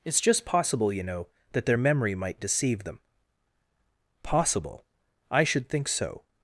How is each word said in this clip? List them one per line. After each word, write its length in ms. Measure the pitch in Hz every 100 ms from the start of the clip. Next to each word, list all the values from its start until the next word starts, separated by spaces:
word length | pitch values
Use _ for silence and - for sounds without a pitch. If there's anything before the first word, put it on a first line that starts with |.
It's 180 | 160 151
just 240 | 226 220
possible, 460 | - 175 165 127 107
you 120 | 98
know, 240 | 92 90 85 _ _
that 120 | 127
their 120 | 131 120
memory 400 | 135 147 110 95
might 240 | 92 -
deceive 440 | 101 - 135 107
them." 180 | 98 67 _ _ _ _ _ _ _ _ _ _ _ _
"Possible! 640 | - 151 170 104 73 - _ _ _ _ _
I 140 | 131
should 240 | 156 143 123
think 220 | 151 139
so. 340 | - 90 - _ _